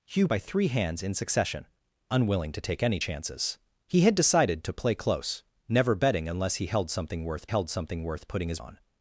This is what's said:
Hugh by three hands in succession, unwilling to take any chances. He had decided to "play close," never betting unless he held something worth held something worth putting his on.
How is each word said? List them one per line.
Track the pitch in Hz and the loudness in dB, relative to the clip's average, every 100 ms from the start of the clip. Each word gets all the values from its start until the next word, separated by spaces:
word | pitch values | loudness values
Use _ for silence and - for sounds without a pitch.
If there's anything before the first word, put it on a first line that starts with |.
Hugh | _ 190 185 | _ 2 4
by | 104 | 2
three | - 196 190 | 0 0 2
hands | 123 87 82 | 2 0 -2
in | 92 | -4
succession, | 95 - - 98 71 - _ _ _ _ | -4 0 0 0 -4 -12 _ _ _ _
unwilling | 127 110 98 78 | 0 2 2 0
to | - | -6
take | - 85 | -4 0
any | 120 95 | 0 0
chances. | - 73 - 65 - - _ _ _ | -4 -6 -8 -6 -8 -8 _ _ _
He | 180 | 4
had | 196 190 | 4 4
decided | 160 175 117 80 | 4 4 4 0
to | - | -4
"play | - 123 107 | -2 -2 0
close," | - 80 - - _ _ - | 0 -2 -2 -10 _ _ 0
never | 117 123 95 | 2 4 4
betting | 135 90 80 | 2 2 -2
unless | 87 95 - | -2 -2 -2
he | 92 | -2
held | 107 85 | -2 -2
something | - 80 82 | -4 -4 -4
worth | 82 78 - | -4 -6 -2
held | 110 82 | -2 -2
something | - 80 82 | -6 -4 -6
worth | 80 78 - | -4 -6 -6
putting | 98 85 | -4 -4
his | 82 | -6
on. | - - _ _ | -8 -18 _ _